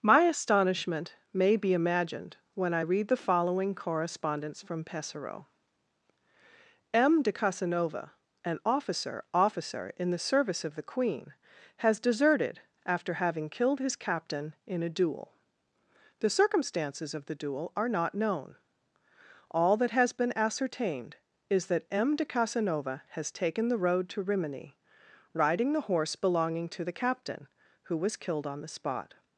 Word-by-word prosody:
My 245 +8 +10
astonishment 185 - +2 0.2
may 190 +3 +5
be 200 -4 +2
imagined 175 -1 0 0.2
when 180 -3 0
I 165 - +2
read 185 +6 +1
the 255 - +4
following 185 0 +1
correspondence 160 -2 -4
from 165 -5 -7
Pesaro: 155 -2 -8 1.5
"M. 280 +8 +7
de 210 -7 +2
Casanova, 175 -5 -1 0.3
an 165 -2 -3
officer 230 - -1
officer 185 -1 +1
in 180 0 -1
the 175 - -1
service 265 -3 +2
of 155 -1 -6
the 150 - -9
queen, 255 -2 -2 0.5
has 220 -3 +4
deserted 275 +6 +3 0.3
after 175 -1 -1
having 165 -3 -1
killed 260 - +1
his 265 -1 -1
captain 155 -3 -4
in 175 -3 -4
a 170 - -1
duel; 170 +1 -1 0.9
the 215 - +3
circumstances 175 - +1
of 150 -2 -7
the 155 - -6
duel 145 +2 -6
are 215 +4 0
not 170 -5 0
known; 200 -9 -2 1.0
all 170 +5 +5
that 240 +1 +1
has 245 0 +4
been 245 0 0
ascertained 220 - -2 0.3
is 190 -2 +2
that 175 -3 0
M. 225 +9 +2
de 315 +1 0
Casanova 200 - -1
has 155 -2 -6
taken 225 +8 -1
the 245 0 +2
road 180 -1 +1
to 200 - -4
Rimini, 180 -9 -3 0.6
riding 165 - +3
the 300 -10 -1
horse 160 -3 +1
belonging 170 -2 0
to 170 0 -7
the 175 - -4
captain, 250 +6 -3 0.3
who 170 - -3
was 200 +7 -1
killed 155 -5 -4
on 140 +1 -6
the 155 - -11
spot." - - -6
180 Hz, 145 wpm, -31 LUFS, 165-220 Hz, 1.5 s, My